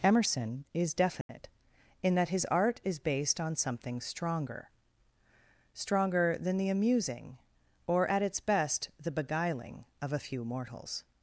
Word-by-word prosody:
Emerson 140 - +4
is 170 -1 0
definite 185 - -1 0.5
in 185 -1 +3
that 180 -2 +3
his 185 0 +1
art 215 +7 +2
is 190 -4 -1
based 145 +1 +1
on 160 -1 -2
something 125 -3 -2
stronger 165 -6 -4 1.0
stronger 180 -4 +2
than 185 +1 0
the 195 0 +1
amusing 195 - +1 0.5
or 180 +2 +3
at 200 0 +3
its 195 -1 0
best 195 -10 +2
the 170 - -3
beguiling 155 -5 -3 0.2
of 145 0 -4
a 150 - +1
few 130 -2 -6
mortals. 120 0 -6
170 Hz, 140 wpm, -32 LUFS, 135-190 Hz, 1.0 s, Emerson